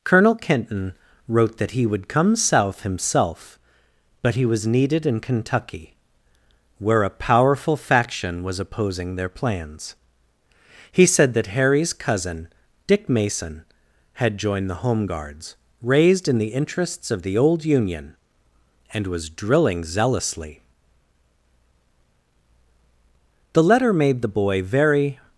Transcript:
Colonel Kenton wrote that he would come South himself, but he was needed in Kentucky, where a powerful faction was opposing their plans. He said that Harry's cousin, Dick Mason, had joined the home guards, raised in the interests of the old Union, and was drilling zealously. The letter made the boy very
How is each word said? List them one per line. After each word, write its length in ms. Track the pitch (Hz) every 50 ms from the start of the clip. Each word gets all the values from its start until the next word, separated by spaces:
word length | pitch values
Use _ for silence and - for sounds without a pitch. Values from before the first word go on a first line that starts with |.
| _
Colonel 320 | - 185 185 202 226 233
Kenton 580 | 226 - - 160 123 104 - 107 98 95 95 - _ _ _ _ _ _
wrote 300 | - 113 117 113 107 -
that 140 | - 107 98
he 140 | 104 127 120
would 220 | 110 104 101 95
come 280 | - - 151 170 208 226
South 460 | 226 - - 170 127 104 98 95 -
himself, 760 | - 101 92 90 - - - 143 107 87 80 - - - - _ _ _ _ _ _ _ _ _ _ _ _ _
but 140 | - 123 113
he 100 | 123 131
was 220 | 113 113 110 107
needed 380 | 110 117 127 135 135 151 165 156
in 140 | 151 117 107
Kentucky, 760 | - - 127 113 113 - - 117 - - - 82 80 _ _ _ _ _ _ _ _ _ _ _ _ _ _ _ _ _ _
where 260 | _ 98 104 113 110 101
a 60 | 95
powerful 680 | - _ - - 123 117 127 139 143 131 - 165 151
faction 680 | 131 - - 135 123 117 - - - - 90 85 87 90
was 160 | 95 92 92
opposing 560 | 95 _ - - 107 98 92 90 87 90 92
their 140 | 92 92 92
plans. 680 | _ - 143 120 101 90 80 76 76 73 - - - _ _ _ _ _ _ _ _ _ _ _ _ _ _ _ - - - _
He 140 | - - 185
said 280 | 165 - - 151 131 117
that 140 | 117 104
Harry's 460 | 95 98 131 135 135 139 143 165 165 -
cousin, 560 | _ - - 113 95 87 90 85 80 82 - _ _ _ _ _ _ _
Dick 200 | - 196 202 -
Mason, 560 | - 127 110 104 104 - - - 80 78 78 - _ _ _ _ _ _ _ _ _ _
had 220 | - 123 113 104
joined 320 | 98 104 107 101 98 98 95
the 120 | 90 -
home 260 | - 123 117 110 104
guards, 520 | 92 87 80 76 76 73 76 - - - _ _ _ _ _
raised 460 | 117 120 135 147 165 180 190 185 - -
in 100 | 127 113
the 160 | 107 110 110
interests 560 | 135 147 - - - 180 - - - - -
of 120 | 117 92
the 140 | 85 95 95
old 280 | 110 135 156 170 165 151
Union, 500 | 156 147 131 110 92 85 76 71 78 - _ _ _ _ _ _ _ _ _ _ _ _ _ _ _
and 140 | - 110 101
was 220 | 92 87 85 80 80
drilling 560 | 80 - 104 104 131 165 165 113 90 87 82
zealously. 760 | 80 82 101 110 127 123 90 - - - - 80 76 76 _ _ _ _ _ _ _ _ _ _ _ _ _ _ _ _ _ _ _ _ _ _ _ _ _ _ _ _ _ _ _ _ _ _ _ _ _ _ _ _ _ _ _ _ _ _ _ _ _ _ _ _ _ _ _ _ _ _ _
The 100 | - 160
letter 300 | 160 180 220 254 262 233
made 300 | 202 160 143 139 135 123
the 60 | 120 107
boy 340 | 98 107 101 98 95 95
very 560 | 92 95 113 139 151 151 147 143 143 143 131 - _ _ _